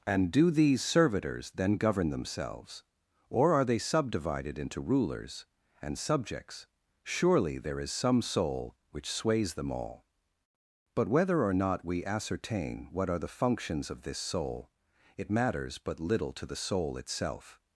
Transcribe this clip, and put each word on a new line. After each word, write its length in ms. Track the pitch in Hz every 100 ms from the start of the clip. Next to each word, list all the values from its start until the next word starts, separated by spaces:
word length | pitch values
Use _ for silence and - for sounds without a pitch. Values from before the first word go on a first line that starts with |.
| -
And 240 | 98 90
do 180 | 127 175
these 320 | 156 151 131
servitors 680 | - 170 160 98 76 62 -
then 260 | - 95 101
govern 320 | 110 98 82
themselves, 760 | 65 - - 64 57 - - _ _ _ _ _
or 240 | 110 156
are 120 | 147
they 120 | 123 113
subdivided 800 | - 160 135 101 78 71 69 69
into 240 | 69 -
rulers 640 | 71 135 92 58 60 - - _ _ _
"and 180 | 73 71
subjects? 680 | - 151 104 69 - - - _ _ _
Surely 560 | - - 175 175 85 67
there 200 | 76 69
is 120 | 71
some 320 | - 123 123
soul 520 | - 113 80 65 60 _ _
which 200 | 73 -
sways 440 | - 110 113 98
them 180 | 78 71
all." 360 | 62 57 58 _ _ _ _ _ _ _ _ _
But 120 | - 95
whether 360 | 143 190 170
or 100 | 104
not 320 | 92 95 90
we 180 | - 87
ascertain 840 | 95 104 - 87 - 107 67 57 -
what 200 | 85 92
are 80 | 87
the 80 | 82
functions 640 | - 123 120 - 80 67
of 100 | 71
this 160 | - 67
soul, 540 | - 92 69 60 62 _ _ _ _ -
it 120 | 95
matters 480 | 107 123 80 65 -
but 220 | - 80
little 340 | 82 113 71
to 140 | - -
the 80 |
soul 420 | - - 98 78 64
itself. 640 | - - 85 52 - - _